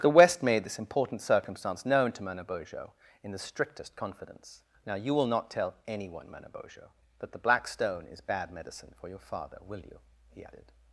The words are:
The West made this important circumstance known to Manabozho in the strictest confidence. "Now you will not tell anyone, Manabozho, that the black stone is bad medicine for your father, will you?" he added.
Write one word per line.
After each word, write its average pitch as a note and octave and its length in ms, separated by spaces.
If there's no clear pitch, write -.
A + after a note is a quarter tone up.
The D3 80
West F3 320
made A2+ 220
this - 160
important A#2 420
circumstance G2 640
known C3 280
to - 100
Manabozho F2+ 720
in G2+ 80
the G2 80
strictest - 580
confidence. - 680
"Now G#2 120
you A2+ 180
will C#3+ 140
not A#2 240
tell F#2 240
anyone, F#2+ 400
Manabozho, - 640
that - 140
the - 40
black A#2+ 300
stone F#2+ 400
is D#2 120
bad F2+ 320
medicine - 480
for E2+ 100
your F#2+ 100
father, D#2+ 420
will F#2+ 200
you?" - 180
he - 120
added. - 300